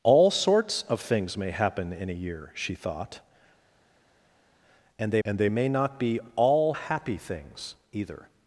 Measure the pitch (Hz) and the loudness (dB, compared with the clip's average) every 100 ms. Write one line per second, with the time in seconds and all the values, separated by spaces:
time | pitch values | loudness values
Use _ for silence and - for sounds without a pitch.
0 | 113 139 190 - - 208 220 - - 117 | 8 8 6 4 2 2 2 -8 -4 -6
1 | - 110 90 95 95 87 104 - 87 87 | 0 -2 -2 -6 -6 0 -2 -2 -8 -8
2 | 92 87 90 82 76 - - 90 92 78 | -8 -6 -8 -10 -14 -10 -8 -6 -8 -8
3 | - - _ _ _ _ _ _ _ _ | -12 -14 _ _ _ _ _ _ _ _
4 | _ _ _ _ _ _ _ _ _ - | _ _ _ _ _ _ _ _ _ -6
5 | 110 110 104 101 104 110 131 135 135 135 | 0 0 0 2 2 2 0 0 -2 -2
6 | 120 113 - - 120 151 156 143 - 156 | -2 -2 -4 2 4 4 2 -2 -6 -6
7 | - 92 - 85 69 - - - _ 104 | -4 -8 -8 -10 -10 -16 -16 -18 _ -10
8 | 87 76 - _ | -8 -12 -18 _